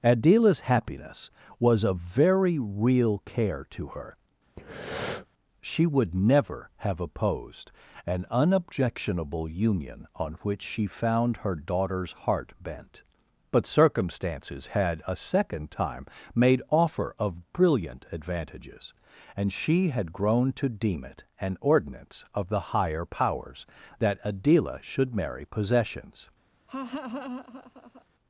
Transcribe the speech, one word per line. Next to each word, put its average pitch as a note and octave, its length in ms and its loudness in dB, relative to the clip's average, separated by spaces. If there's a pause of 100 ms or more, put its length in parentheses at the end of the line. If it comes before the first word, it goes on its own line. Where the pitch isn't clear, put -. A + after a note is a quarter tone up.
Adela's E3 580 6
happiness - 680 -2 (300)
was A#2 240 6
a G2+ 100 2
very E3 640 2
real A2+ 640 2
care D#2+ 500 -4
to - 200 -8
her; - 280 -12 (1400)
she - 260 0
would B2+ 280 2
never A2 640 2
have F#2 240 -4
opposed E2+ 720 -4 (340)
an F2+ 240 -2
unobjectionable A2+ 1160 0
union E2 680 -2
on D#2+ 280 -4
which G2+ 200 -4
she - 240 -4
found A#2 520 0
her F#2+ 180 -2
daughter's F2+ 560 -2
heart F2 400 -4 (100)
bent, E2 400 -14 (480)
but A#2+ 160 2
circumstances F2+ 1000 0
had F2 360 0
a F#2 120 -4
second - 560 -4
time C2+ 340 -4 (260)
made B2+ 380 4
offer D#3 480 0
of F#2 340 -4
brilliant G#2+ 600 2
advantages, - 840 -8 (420)
and G2+ 160 0
she F3+ 360 0
had G2+ 240 -2
grown A#2 400 2
to - 160 -2
deem G2 360 -2
it - 200 -18 (160)
an F#2+ 200 -4
ordinance B2+ 640 0 (100)
of G2 140 -4
the G2 220 -4
higher E2+ 340 0
powers E2+ 640 -4 (340)
that G2+ 260 2
Adela G2 560 2
should C3 340 -2
marry C#2+ 300 -4
possessions. - 840 -2 (2000)